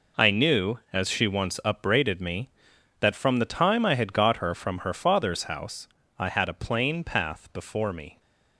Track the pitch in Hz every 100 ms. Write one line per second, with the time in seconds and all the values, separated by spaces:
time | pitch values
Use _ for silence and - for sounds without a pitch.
0 | _ - 107 101 156 123 92 123 _ 95
1 | 95 - 110 98 92 - 107 104 95 120
2 | 123 90 90 90 123 _ _ _ _ _
3 | 104 - 135 127 113 - 175 226 220 127
4 | 104 - 107 - 87 87 98 92 95 -
5 | 175 196 110 85 - 76 80 - - _
6 | _ - 92 - 90 - - 117 131 165
7 | 165 107 80 80 - 92 - 107 107 85
8 | 76 _ _ _ _